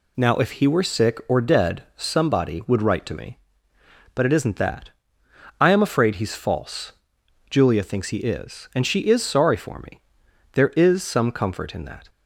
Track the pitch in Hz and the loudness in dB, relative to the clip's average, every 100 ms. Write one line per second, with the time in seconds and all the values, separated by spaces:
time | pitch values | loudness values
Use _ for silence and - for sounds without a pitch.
0 | _ - 120 117 117 - 139 165 185 - | _ 0 0 2 -2 0 0 2 -2 0
1 | 113 - - 127 120 147 87 92 - - | 0 0 -2 0 2 2 2 -4 -14 -12
2 | - 160 160 101 80 82 - 120 107 87 | -4 -2 0 -2 -4 -8 0 0 2 -2
3 | - 80 - - _ _ _ _ _ - | -4 -12 -12 -18 _ _ _ _ _ -20
4 | _ - 127 156 117 95 95 - - _ | _ -2 2 2 0 -2 -4 -4 -18 _
5 | _ _ _ _ - _ 160 202 208 - | _ _ _ _ -20 _ 4 4 2 2
6 | 113 95 107 - - 85 - - - _ | 0 0 -8 -6 -4 -4 -6 -14 -14 _
7 | _ _ _ _ _ 139 131 110 98 98 | _ _ _ _ _ 4 4 4 -2 -6
8 | - 104 117 78 - - - 127 131 202 | -6 -6 -4 -6 -10 -18 -6 -4 -2 -2
9 | 208 233 - 139 160 110 - - - - | 2 0 2 2 2 0 -4 -14 -16 -20
10 | _ _ _ _ _ - 139 160 175 185 | _ _ _ _ _ 2 2 4 4 4
11 | - 123 117 - 101 87 78 87 76 76 | -2 -2 -2 -2 -4 -4 -10 -10 -12 -16
12 | - _ | -20 _